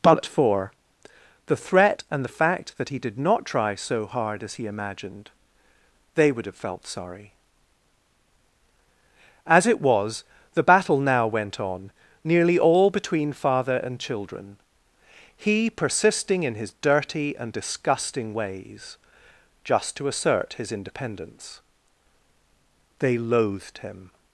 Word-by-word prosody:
But -, -, +7 dB
for 100 Hz, -1 st, +1 dB, 0.7 s
the -, -, +2 dB
threat 195 Hz, +2 st, +4 dB
and 145 Hz, -2 st, -3 dB
the 120 Hz, -, -7 dB
fact 165 Hz, +3 st, 0 dB
that -, -, -5 dB
he 135 Hz, -2 st, -7 dB
did 125 Hz, -3 st, -8 dB
not 190 Hz, +12 st, +1 dB
try 105 Hz, -2 st, -1 dB
so 105 Hz, +4 st, -4 dB
hard 105 Hz, +1 st, -5 dB
as 110 Hz, -1 st, -9 dB
he 120 Hz, -, -9 dB
imagined, 100 Hz, -1 st, -10 dB, 0.9 s
they 155 Hz, -3 st, +6 dB
would 115 Hz, -5 st, -7 dB
have 100 Hz, -, -11 dB
felt -, -, -9 dB
sorry. 90 Hz, +3 st, -12 dB, 2.1 s
As 170 Hz, +4 st, +7 dB
it 235 Hz, -1 st, +3 dB
was, 110 Hz, -5 st, +1 dB, 0.3 s
the -, -, +2 dB
battle 180 Hz, -4 st, +6 dB
now 130 Hz, -4 st, +3 dB
went 110 Hz, -3 st, -4 dB
on 95 Hz, 0 st, -7 dB, 0.3 s
nearly 170 Hz, +1 st, +4 dB
all 180 Hz, +4 st, +6 dB
between 165 Hz, -7 st, -2 dB
father 130 Hz, -1 st, 0 dB
and 125 Hz, -1 st, -7 dB
children, 100 Hz, 0 st, -9 dB, 0.8 s
he 215 Hz, +2 st, +1 dB
persisting 210 Hz, -4 st, +1 dB
in 125 Hz, -, -2 dB
his 110 Hz, -1 st, -9 dB
dirty 145 Hz, 0 st, +1 dB
and 115 Hz, -, -9 dB
disgusting 110 Hz, 0 st, -3 dB
ways, 95 Hz, -4 st, -9 dB, 0.7 s
just -, -, -1 dB
to -, -, -5 dB
assert -, -, 0 dB
his -, -, -8 dB
independence. 105 Hz, +1 st, -11 dB, 1.4 s
They 125 Hz, -3 st, +1 dB
loathed 115 Hz, -5 st, -1 dB
him. 95 Hz, -1 st, -15 dB
120 Hz, 130 wpm, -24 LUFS, 105-160 Hz, 2.1 s, But